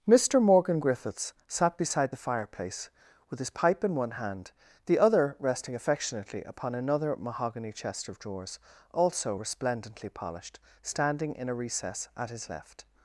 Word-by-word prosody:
Mister 250 +3 +8
Morgan 185 -5 +7
Griffiths 130 -4 -1 0.2
sat 170 -1 +2
beside 145 -6 +1
the 135 - -11
fireplace, 105 -7 -5 0.4
with - - -9
his 130 - -2
pipe 170 +5 +2
in 200 -6 +2
one 120 -3 -2
hand, 100 -6 -7 0.3
the 170 - +4
other 205 -10 +6
resting 130 -1 -2
affectionately 120 -4 -2
upon 125 - -7
another 145 +4 0
mahogany 115 -2 -6
chest - - -6
of - - -11
drawers, 95 -2 -9 0.3
also 170 - +2
resplendently 110 0 -4
polished, 85 0 -10 0.2
standing 145 +1 -1
in 125 0 -7
a 125 - -2
recess 115 -5 -4
at 120 -1 -5
his 115 -1 -9
left. - - -12
125 Hz, 150 wpm, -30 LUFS, 110-155 Hz, 0.4 s, Mister